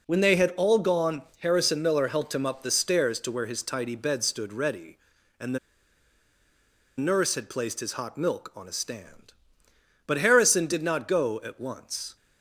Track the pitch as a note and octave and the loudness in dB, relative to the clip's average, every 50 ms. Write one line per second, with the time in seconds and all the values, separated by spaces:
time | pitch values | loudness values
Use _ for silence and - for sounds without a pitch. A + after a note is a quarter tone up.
0 | _ - E3 F#3 G3 G3 F#3+ F3 F#3 F3 F3 - F3+ G#3 A3+ A3+ F3 F#3 F3 E3+ | _ 0 2 4 6 6 6 6 4 2 2 0 4 4 4 4 4 2 2 2
1 | E3 D#3+ D#3+ C#3+ - - _ _ - E3+ F3 F3+ D#3+ - D#3+ D3+ D#3+ E3 D#3 D3 | 2 0 -2 -4 -10 -16 _ _ 0 2 2 2 2 2 0 0 0 2 2 2
2 | C3+ A#2+ - D#3 D3 - - C3+ C3+ C3+ C3 - - B2+ A#2 - - - F3+ F3 | 0 0 0 -2 -4 -2 -4 -2 -2 -2 -4 -4 -4 -2 -2 -2 0 2 2 2
3 | C#3+ A#2+ A2+ - - B2+ A2+ B2 A#2 G#2+ B2 - - - C#3 C3 B2 A#2+ A#2+ A2 | 2 0 -2 -4 -6 -6 -4 -4 -4 -4 -6 -8 -6 -6 -4 -4 -4 -4 -6 -4
4 | A2+ D3 C#3+ B2 - - - - G#2+ G2 G#2 A#2 C#3+ D3+ A#2 F2+ E2 D#2+ - _ | -4 -4 -2 -2 -2 -4 -4 -4 -8 -8 -6 -4 -2 -2 -4 -4 -12 -18 -20 _
5 | _ _ _ _ _ _ _ _ A#2+ B2 B2+ C3 _ _ _ _ _ _ _ _ | _ _ _ _ _ _ _ _ -8 -6 -6 -6 _ _ _ _ _ _ _ _
6 | _ _ _ _ _ _ _ _ _ _ _ _ _ _ _ _ _ _ _ - | _ _ _ _ _ _ _ _ _ _ _ _ _ _ _ _ _ _ _ -2
7 | C#3 E3+ F#3+ F#3+ F3 - - C3+ A2+ - - C3 A#2+ A2+ - - A#2+ G#2+ - - | 0 2 2 2 2 0 -2 -6 -6 -6 -6 -6 -6 -4 -6 -6 -8 -8 -6 -8
8 | A#2+ A2+ - C#3 D#3+ F3 B2+ G2 - - _ G#2+ F#2 F#2 F2+ - - - A#2+ G#2+ | -10 -8 -6 -2 -2 -2 -2 -2 -8 -16 _ -16 -14 -10 -8 -8 -6 -8 -8 -12
9 | F2+ D2+ C#2 - _ - _ _ _ _ _ _ _ _ _ _ _ _ _ _ | -12 -18 -20 -20 _ -20 _ _ _ _ _ _ _ _ _ _ _ _ _ _
10 | _ - D3+ C#3+ D#3+ A3 B3 B3 G#3+ - - F#3 E3 D3 E3+ D#3+ D#3 E3+ D#3+ D3+ | _ -4 -2 2 4 6 6 8 8 6 4 4 2 0 -2 -2 0 -2 -2 -2
11 | A3+ - F#3+ E3+ C#3 A#2 G#2+ A2 - A#2+ - - A#2+ C3 A#2 C#2 - _ - - | 0 0 0 2 2 0 -2 -4 -8 -12 -12 -10 -10 -10 -10 -12 -12 _ -10 -10
12 | - - - _ _ _ _ _ | -10 -12 -16 _ _ _ _ _